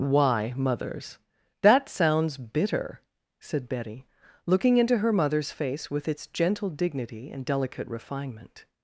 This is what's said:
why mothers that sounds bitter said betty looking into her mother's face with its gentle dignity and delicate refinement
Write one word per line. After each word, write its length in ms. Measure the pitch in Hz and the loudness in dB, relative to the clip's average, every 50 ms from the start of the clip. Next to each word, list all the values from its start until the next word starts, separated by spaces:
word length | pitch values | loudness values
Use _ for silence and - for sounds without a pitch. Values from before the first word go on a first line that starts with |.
why 540 | 139 139 135 147 143 135 120 110 107 120 120 | 0 4 4 4 4 4 2 2 0 -4 -4
mothers 600 | 131 135 131 123 - - - - - - - - _ _ _ _ _ _ _ _ _ | -2 0 0 0 -2 -4 -6 -6 -8 -10 -12 -16 _ _ _ _ _ _ _ _ _
that 300 | - 202 240 277 269 - | 6 6 6 6 2 -4
sounds 480 | - - 175 156 156 160 160 160 139 | -2 0 2 2 4 2 0 0 -4
bitter 640 | 135 123 110 - 151 190 208 - - - - - - _ _ _ _ _ _ _ | -8 -12 -4 -2 -2 0 0 -2 -4 -4 -6 -10 -14 _ _ _ _ _ _ _
said 300 | _ - - - 143 127 | _ -10 -6 -6 -6 -4
betty 380 | 117 135 123 117 113 110 127 - _ _ _ _ - - _ _ | -4 -6 -6 -6 -8 -10 -14 -16 _ _ _ _ -20 -20 _ _
looking 320 | - 180 185 - 254 247 | 0 2 4 4 6 6
into 220 | 240 240 233 247 208 | 6 6 4 2 2
her 120 | 202 233 | 2 2
mother's 400 | 214 190 156 143 151 151 147 - | 2 4 2 2 2 0 -2 -4
face 380 | - - 156 131 135 160 - - | -6 -4 -4 -4 -2 -6 -6 -4
with 180 | 147 147 - | -6 -4 -2
its 180 | 160 147 - - | -2 -4 -4 -8
gentle 440 | _ - - 170 180 208 - 208 190 | _ -2 0 0 0 0 0 -4 -6
dignity 600 | 156 143 175 175 143 135 120 - 113 107 120 - | -4 -2 -4 -2 -2 -4 -6 -6 -8 -12 -12 -10
and 140 | - 135 127 | -10 -8 -4
delicate 420 | - 143 135 135 123 - - - | -2 0 0 -2 -2 -4 -8 -8
refinement 800 | - 110 113 - - 143 135 143 135 113 107 - - _ - - _ _ _ | -6 -8 -10 -8 -8 -6 -6 -6 -8 -10 -12 -16 -18 _ -20 -20 _ _ _